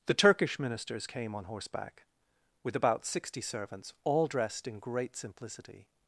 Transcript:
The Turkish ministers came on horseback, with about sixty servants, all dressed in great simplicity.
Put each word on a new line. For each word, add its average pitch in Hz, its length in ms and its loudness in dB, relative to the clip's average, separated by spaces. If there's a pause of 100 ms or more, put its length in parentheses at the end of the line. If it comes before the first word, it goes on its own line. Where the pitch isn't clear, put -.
The 151 80 4
Turkish 196 420 6
ministers 117 480 -4
came 113 320 -6
on 101 100 -8
horseback, - 600 -10 (580)
with 123 140 -2
about 117 280 4
sixty - 360 -6
servants, 98 520 -8 (120)
all 151 240 4
dressed 120 380 -2
in 110 120 -8
great 123 380 -4
simplicity. 104 720 -12 (200)